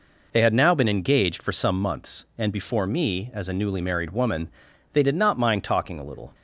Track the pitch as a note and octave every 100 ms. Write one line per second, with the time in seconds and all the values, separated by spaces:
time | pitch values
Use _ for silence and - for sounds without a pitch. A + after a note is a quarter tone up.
0 | _ _ _ A#2 A2+ A2+ D#3 E3 A2+ G2+
1 | F2+ C#3+ F#2 - - - A2+ F#2 G2 C#2+
2 | - - - - G#2+ G2+ - A2+ F#2+ C#3+
3 | C#3 F2+ A#2 G#2 F#2 F#2 G#2 F#2+ F2+ F2
4 | E2 F#2+ B2 E2 E2 - - _ _ D3+
5 | C#3 D#3 G#3+ C#3+ A#2 G#2 - F#2+ D#2 E2
6 | C#2+ A#1 A#1+ _